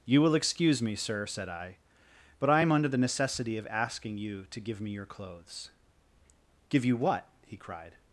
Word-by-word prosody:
'You 135 +4 +6
will 160 0 +5
excuse 160 -3 +3
me, 110 -3 -2
sir,' 105 0 -3
said 100 -2 -7
I, 90 +1 -11 0.6
'but 135 - +1
I 155 +2 +7
am 165 0 +4
under 150 -1 +4
the 135 - -1
necessity 125 -2 0
of 110 - -8
asking 110 -1 -4
you 100 -2 -9
to 120 - -10
give 110 -1 -8
me 105 -1 -7
your 100 -1 -9
clothes.' 90 -4 -14 1.0
'Give 145 -4 +2
you 125 -1 +3
what?' - - 0 0.2
he - - -16
cried. - - -14
115 Hz, 190 wpm, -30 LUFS, 105-135 Hz, 1.0 s, I